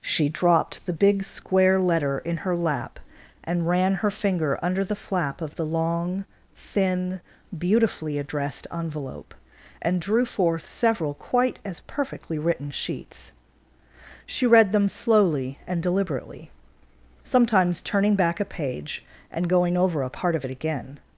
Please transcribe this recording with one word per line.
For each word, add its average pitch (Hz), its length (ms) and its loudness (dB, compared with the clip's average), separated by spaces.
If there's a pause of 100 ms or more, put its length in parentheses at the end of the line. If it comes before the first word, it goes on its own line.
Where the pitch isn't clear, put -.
She - 280 0
dropped - 580 2
the 175 60 -2
big 196 300 4
square 190 560 2
letter 165 400 0
in 170 180 -4
her 180 180 -2
lap 156 440 -2 (440)
and 175 240 -2
ran 185 280 2
her 202 160 0
finger 170 500 0
under 185 220 -2
the 196 120 -2
flap 165 460 -4
of 147 140 -6
the 165 100 -2
long, 170 600 -2 (300)
thin, 185 680 -2 (360)
beautifully 175 600 0
addressed 143 560 -4
envelope, 151 600 -6 (460)
and 185 200 0
drew 226 240 2
forth 165 400 -2
several 196 480 0
quite - 500 -2
as 185 180 -8
perfectly - 580 -6
written 151 320 -2
sheets. - 600 -8 (920)
She - 200 -2
read 226 260 6
them 202 160 4
slowly 165 800 2
and 170 160 -2
deliberately, 180 680 -2 (720)
sometimes 208 580 4
turning 208 340 2
back 170 240 0
a 202 60 0
page 147 580 -6 (280)
and 175 180 -2
going 180 280 4
over 175 240 2
a 127 80 -2
part 170 260 0
of 143 100 -2
it 127 80 -4
again. 135 480 -6 (180)